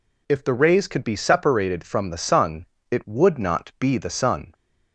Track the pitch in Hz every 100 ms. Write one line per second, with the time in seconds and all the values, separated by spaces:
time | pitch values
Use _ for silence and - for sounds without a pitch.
0 | _ _ _ 139 - 120 156 185 190 -
1 | - 104 - - 151 117 95 87 - 110
2 | 98 85 - 165 90 80 87 _ _ 120
3 | - 110 190 143 92 82 - _ 135 120
4 | 87 - 127 82 - _ _ _ _